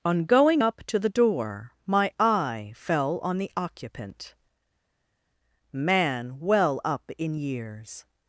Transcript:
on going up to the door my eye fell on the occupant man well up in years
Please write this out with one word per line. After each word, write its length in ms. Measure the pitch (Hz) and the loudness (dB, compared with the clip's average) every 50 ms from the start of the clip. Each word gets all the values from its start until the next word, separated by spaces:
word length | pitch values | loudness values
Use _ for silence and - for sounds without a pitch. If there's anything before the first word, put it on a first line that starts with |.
| _ | _
on 220 | 175 175 170 165 | 2 0 0 4
going 400 | 160 247 262 285 311 330 302 | 4 6 6 8 6 6 4
up 240 | 233 226 - - - | 2 2 0 -4 -8
to 120 | - - 202 | -4 -2 0
the 80 | 202 | 0
door 640 | 214 - 240 240 226 190 135 110 107 101 101 110 120 _ _ _ | 0 2 4 4 4 4 0 -2 -4 -6 -8 -10 -14 _ _ _
my 260 | - 196 196 202 - _ - | 0 2 2 2 0 _ 0
eye 540 | 214 226 220 196 156 127 117 110 107 104 113 | 2 2 4 2 0 -2 -4 -6 -8 -12 -14
fell 420 | - - - 170 151 135 135 165 - | -12 -2 0 0 2 2 0 -2 -2
on 160 | - 180 180 | -2 -4 -2
the 120 | 190 196 - _ | -2 -4 -4 _
occupant 760 | - 180 170 _ - - 117 _ - 110 98 - _ - - _ _ _ _ _ _ _ _ _ _ _ _ _ _ _ _ _ _ _ _ _ _ _ _ _ _ _ _ | -6 -6 -6 _ -12 -14 -12 _ -10 -12 -12 -12 _ -18 -18 _ _ _ _ _ _ _ _ _ _ _ _ _ _ _ _ _ _ _ _ _ _ _ _ _ _ _ _
man 680 | - 135 143 170 190 190 175 147 131 120 120 123 127 135 | -8 -4 -2 0 2 2 2 0 -2 -4 -6 -10 -12 -8
well 420 | 160 185 214 208 185 151 135 - - | 0 2 2 4 4 2 0 -2 -2
up 280 | 147 147 127 _ - - - | -2 -4 -4 _ -14 -8 -6
in 160 | 165 160 | -4 -4
years 720 | 156 151 143 139 131 120 113 110 107 107 113 - - - - _ _ _ _ | -4 -4 -4 -4 -4 -6 -6 -10 -12 -14 -16 -16 -18 -20 -20 _ _ _ _